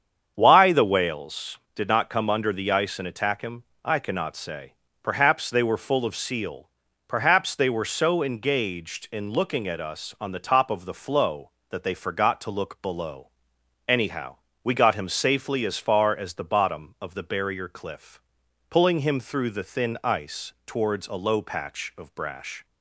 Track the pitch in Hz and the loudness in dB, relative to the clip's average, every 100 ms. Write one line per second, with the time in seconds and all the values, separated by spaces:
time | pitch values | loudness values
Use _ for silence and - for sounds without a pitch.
0 | _ _ _ - 113 170 190 151 104 95 | _ _ _ 6 10 10 8 6 6 4
1 | 87 76 71 - - - _ - 98 110 | 2 -2 -10 -12 -12 -14 _ -6 2 2
2 | - 117 107 107 110 98 98 98 101 - | 2 -2 0 0 0 -2 2 2 0 -6
3 | 90 - 104 101 117 117 _ _ - 151 | -8 -2 -2 -2 -8 -12 _ _ -4 -2
4 | - 92 78 - - 76 69 _ _ _ | -2 -4 -4 -8 -10 -10 -12 _ _ _
5 | - 104 143 151 - 120 117 107 - 131 | -6 2 4 4 0 2 2 0 0 0
6 | 117 - - 123 95 67 76 _ _ _ | 0 -4 -6 -6 -6 -10 _ _ _ _
7 | _ 117 143 185 - - 131 113 107 - | _ 0 4 4 2 0 2 2 -2 0
8 | 160 175 139 117 131 139 104 87 82 - | 2 2 0 -2 0 0 -2 -6 -10 -14
9 | - 107 104 127 190 139 98 82 78 78 | -8 -8 -2 -2 -2 -2 -4 -6 -6 -8
10 | - - 101 92 - 131 - 101 90 - | -12 -10 -8 -8 2 4 4 -2 -6 -10
11 | - 143 104 73 69 _ _ 90 95 90 | -2 0 2 -2 -14 _ _ -6 -4 -4
12 | 95 85 107 - - 101 95 - 98 85 | -6 2 2 2 -6 -6 -6 -6 -8 -6
13 | 82 69 - _ _ _ _ _ - 123 | -8 -10 -18 _ _ _ _ _ 0 0
14 | 101 80 65 - _ _ 117 131 117 104 | 0 -6 -12 -16 _ _ -4 6 4 4
15 | 95 - 131 135 - 135 107 - - 107 | -4 0 2 0 -2 -2 -2 -4 2 4
16 | 107 87 92 - 85 104 95 78 76 _ | 4 0 -6 -8 0 2 2 -2 -12 _
17 | 95 92 85 101 98 95 90 - 85 76 | -10 -10 -6 -4 -4 -4 -10 -10 -12 -12
18 | - - _ _ _ _ _ 170 180 170 | -16 -20 _ _ _ _ _ 4 4 2
19 | 143 135 - 139 123 104 - - 117 117 | 0 -2 -4 -4 -2 -4 -6 -4 -4 -2
20 | 123 92 73 - - _ - 120 107 104 | -2 -2 -4 -12 -12 _ -8 -2 0 -2
21 | - 98 104 110 90 82 71 - - - | -6 -4 0 0 -2 -8 -8 -10 -12 -12
22 | 80 - 76 67 - - _ _ | -16 -8 -8 -8 -12 -14 _ _